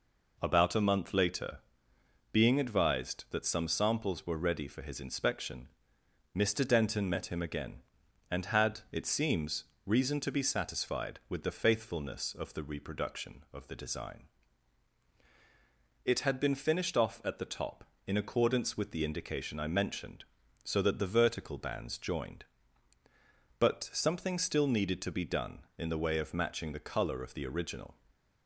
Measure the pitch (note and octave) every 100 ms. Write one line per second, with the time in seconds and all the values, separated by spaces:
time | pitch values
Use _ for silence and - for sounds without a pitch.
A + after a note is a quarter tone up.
0 | _ _ _ _ E2 F2 F2 A2 G2+ G2
1 | - G2 F2+ - - - _ _ _ _
2 | _ _ _ G#2+ A2+ C#3 B2+ G2+ E2 C2
3 | C2 - - E2 - E2+ E2 - G#2+ A2+
4 | G#2 E2+ - D#2+ E2+ D#2+ C#2 - C#2+ C#2
5 | C2 - B2 B2 - B1+ B1 _ _ _
6 | _ _ _ F2+ G#2 - C3+ A#2 G#2+ G#2+
7 | G2 F2+ - F2 E2+ D#2+ A#1+ G1+ _ _
8 | _ _ _ F2+ F2 A2 G#2+ G#2+ - E2
9 | - - D#3 F#2 D2+ - - _ - A#2
10 | C3 D3 C#3+ C3+ C3+ G#2 E2+ - - C2+
11 | G#1 - _ F2 F#2 - A2+ A2+ - E2
12 | C#2 G#1+ - - E2 - D2 D2 - D2
13 | D2 - - G1+ - C2+ - B1+ C2 B1+
14 | G#1+ G1+ - _ _ _ _ _ _ _
15 | _ _ _ _ _ _ _ _ _ _
16 | - B2 C3+ C3 C#3+ C#3 - E3+ F3 B2
17 | A2 - G2+ - - - - - - _
18 | - G2+ G2+ A#2+ A#2 B2 A2+ - G2+ D#2+
19 | D2+ D#2+ - D2 - D2+ D#2 F#2 G2+ -
20 | - G1+ - _ _ _ - G2+ G2 E2
21 | F#2+ A2 A#2 - - D2 C2 A1 A#1 -
22 | - E2 G1+ G1+ - _ _ _ _ _
23 | _ _ _ _ _ _ A#2 - - -
24 | D#3 F3 F#3+ F3+ - D3+ D3 A2+ F#2 F#2
25 | - E2+ F2 D#2+ G#1+ G1+ - - E2 D#2+
26 | D#2+ D#2+ D#2 E2+ E2 - D#2+ D2 - A2
27 | F2+ C2 B1+ - C2 D#2 E2+ B1 - -
28 | _ _ _ _